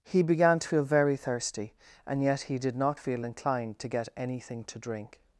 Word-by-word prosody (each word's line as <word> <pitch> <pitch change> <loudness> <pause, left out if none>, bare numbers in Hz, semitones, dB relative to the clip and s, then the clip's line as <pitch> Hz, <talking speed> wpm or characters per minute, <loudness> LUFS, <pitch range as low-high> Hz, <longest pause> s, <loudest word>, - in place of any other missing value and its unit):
He 185 -1 +3
began 170 0 +6
to 150 - -4
feel 155 -3 +3
very 145 0 +4
thirsty, 120 -5 -4 0.3
and 140 0 -2
yet 140 0 +2
he 135 -3 -4
did 130 -1 -2
not 140 +2 0
feel 125 -4 -4
inclined 120 -2 -3
to 130 - -7
get 120 -1 -3
anything 125 -2 -7
to 115 - -11
drink. 110 -2 -9
130 Hz, 200 wpm, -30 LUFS, 120-145 Hz, 0.3 s, began